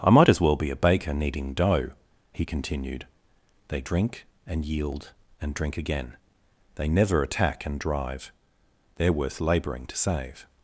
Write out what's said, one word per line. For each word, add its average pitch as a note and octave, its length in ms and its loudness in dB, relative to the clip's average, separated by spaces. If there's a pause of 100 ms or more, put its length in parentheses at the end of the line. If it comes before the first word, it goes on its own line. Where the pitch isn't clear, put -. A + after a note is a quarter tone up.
'I - 60 6
might C#3+ 200 10
as F#2 120 4
well D2+ 140 4
be D2+ 160 -4
a C2 40 -4
baker F2 380 2
kneading C#2+ 400 -4
dough,' E2+ 380 0 (420)
he E2+ 100 -6
continued. C2+ 640 -6 (640)
'They C#2 140 -6
drink F#2 440 -2 (200)
and D#2+ 180 -4
yield D2 480 -4 (300)
and D2 120 -6
drink D2+ 220 -4
again; C#2+ 400 -6 (600)
they D2+ 120 -4
never F2+ 340 2
attack C#2+ 440 -2
and C#2+ 120 -6
drive; C#2 540 -6 (640)
they're F2 160 2
worth C#2+ 280 -4
labouring D2+ 460 0
to - 100 -14
save. C#2 500 -6 (180)